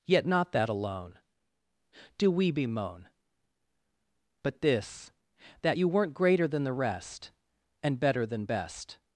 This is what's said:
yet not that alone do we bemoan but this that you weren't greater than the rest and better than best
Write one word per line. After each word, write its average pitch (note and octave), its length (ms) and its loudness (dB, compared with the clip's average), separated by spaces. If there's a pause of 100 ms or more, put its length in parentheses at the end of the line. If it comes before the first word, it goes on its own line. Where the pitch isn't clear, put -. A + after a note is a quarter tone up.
yet F3 200 4
not F3+ 260 2
that A2 180 2
alone G2 500 -6 (960)
do G3 140 4
we F3 200 2
bemoan A2 580 -4 (1300)
but - 180 -4
this - 500 0 (500)
that D#3 160 0
you F3+ 120 2
weren't F3 260 0
greater F3+ 340 4
than C#3+ 160 0
the C3 100 -2
rest A#2 580 -4 (500)
and C3+ 180 -2
better B2 260 2
than G#2+ 180 -6
best G2+ 560 -6 (160)